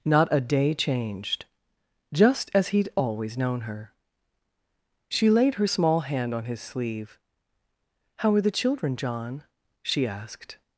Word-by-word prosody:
Not 155 +1 +5
a 150 - +3
day 140 +3 +1
changed. 115 -10 -3 0.7
Just 220 - +5
as 195 -1 +3
he'd 205 0 +1
always 110 -1 -2
known 125 -1 -2
her. 110 -1 -10 1.2
She 220 -1 +3
laid 245 +5 +5
her 205 0 +1
small 165 -5 +2
hand 130 -5 -3
on 115 0 -5
his 120 -2 -7
sleeve. 110 -3 -7 1.0
"How 215 -1 +2
are 210 - +5
the 210 +1 +2
children, 250 - -1
John?" 120 +2 -6 0.4
she 135 -4 0
asked. 105 +1 -11
135 Hz, 140 wpm, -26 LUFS, -, 1.2 s, Not